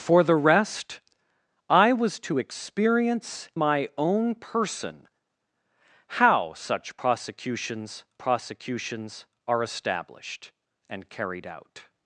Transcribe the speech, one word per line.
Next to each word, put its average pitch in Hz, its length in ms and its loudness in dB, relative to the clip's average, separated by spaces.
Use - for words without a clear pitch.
For 175 220 6
the 165 120 4
rest, 156 640 2
I 196 240 8
was 233 280 -2
to 143 180 0
experience 233 1160 -2
my 147 340 2
own 214 380 0
person 113 720 -6
how 131 320 4
such - 460 -6
prosecutions 113 1080 -4
prosecutions 117 1080 -6
are 117 160 0
established - 920 -8
and 98 180 -12
carried 90 380 -8
out. - 380 -18